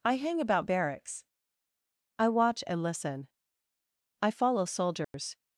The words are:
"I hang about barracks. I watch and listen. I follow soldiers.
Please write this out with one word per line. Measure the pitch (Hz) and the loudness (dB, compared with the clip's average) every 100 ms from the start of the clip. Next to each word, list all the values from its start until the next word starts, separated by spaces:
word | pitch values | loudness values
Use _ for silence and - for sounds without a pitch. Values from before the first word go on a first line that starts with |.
"I | 233 | 2
hang | 262 302 339 | 0 0 0
about | 233 185 | 2 0
barracks. | - 185 156 139 - - _ _ _ _ _ _ _ _ _ - | 2 0 0 -4 -12 -16 _ _ _ _ _ _ _ _ _ 0
I | 226 | 2
watch | 226 233 233 - | 4 2 2 -4
and | 175 | -2
listen. | 170 165 151 135 139 _ _ _ _ _ _ _ _ _ | -2 -2 -6 -6 -10 _ _ _ _ _ _ _ _ _
I | 214 | -2
follow | - 247 240 | 2 2 2
soldiers. | 180 - 180 165 156 139 - - _ | 0 0 -2 -2 -8 -8 -10 -12 _